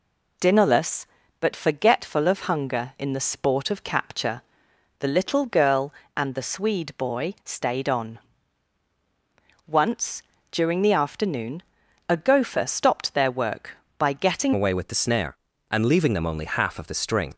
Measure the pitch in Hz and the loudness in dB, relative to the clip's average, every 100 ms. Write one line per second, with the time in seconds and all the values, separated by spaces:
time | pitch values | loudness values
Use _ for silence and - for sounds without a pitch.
0 | _ _ _ _ 180 208 185 123 165 - | _ _ _ _ 4 6 6 4 2 -8
1 | - _ _ _ 165 - 165 147 214 - | -10 _ _ _ -4 0 -2 4 4 4
2 | - 151 156 196 - 160 135 123 123 - | 0 0 2 0 -2 -2 -2 -4 -6 -6
3 | 143 135 - - 143 131 - 202 - 151 | -4 -4 -4 -2 0 0 -2 -6 -2 -4
4 | - - 117 120 _ _ _ _ _ _ | -4 -6 -4 -6 _ _ _ _ _ _
5 | 139 151 - 277 262 170 139 135 143 - | -2 0 0 -2 0 2 4 2 -2 -10
6 | _ - 135 131 - - 214 196 156 - | _ -4 -4 -4 -8 -4 -2 -2 -6 -6
7 | 127 120 160 202 - - 127 131 135 127 | -6 -4 -6 -8 -12 -4 -2 -2 -2 -2
8 | 113 113 _ _ _ _ _ _ _ _ | -4 -14 _ _ _ _ _ _ _ _
9 | _ _ _ _ _ _ - 156 165 - | _ _ _ _ _ _ 0 2 2 -2
10 | - - _ _ _ - 165 175 208 180 | -8 -10 _ _ _ -2 0 2 2 2
11 | 147 - 208 135 113 160 _ _ _ _ | 0 -2 -2 -2 -6 -10 _ _ _ _
12 | - 170 - 277 240 - - - 269 - | -2 0 4 2 2 -2 -2 0 0 0
13 | - 143 135 127 113 - - - _ _ | -4 0 0 0 -4 -4 -12 -20 _ _
14 | 147 139 185 - 277 104 101 92 - - | 0 2 0 0 0 2 2 0 -2 -2
15 | - 117 76 - _ _ _ 110 113 170 | 0 0 -2 -8 _ _ _ 0 4 4
16 | 156 95 82 78 78 - 98 - 82 - | 4 2 0 -2 -4 -2 -2 -4 -8 -6
17 | - 110 73 | -2 -2 0